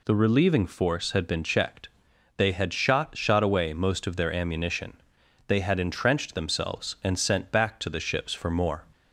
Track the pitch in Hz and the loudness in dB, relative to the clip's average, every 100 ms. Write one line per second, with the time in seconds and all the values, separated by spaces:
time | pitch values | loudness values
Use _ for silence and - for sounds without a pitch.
0 | - 107 110 123 180 151 87 - 90 85 | 0 4 4 6 4 4 0 0 -2 0
1 | - 98 87 85 78 110 78 - - _ | 0 -2 0 -4 0 0 0 -4 -20 _
2 | _ _ _ - 98 90 92 - - 135 | _ _ _ 0 0 2 -2 0 2 2
3 | 156 - - 104 104 98 82 78 95 90 | 0 -4 2 4 4 2 0 0 0 0
4 | - 87 82 85 85 80 85 - - - | -4 -2 -2 0 -2 -2 -2 -4 -8 -16
5 | _ _ _ _ - 101 95 92 87 - | _ _ _ _ 0 0 2 0 0 0
6 | 120 143 - - 80 - 90 - - - | 0 0 -2 -6 -4 -4 -4 -6 -10 -4
7 | 95 92 - 95 95 110 110 - - 82 | -2 -2 0 -2 0 0 0 -4 -8 -6
8 | - - - - 87 85 85 78 - _ | -4 -4 -6 -6 -4 -2 -2 -4 -12 _
9 | _ | _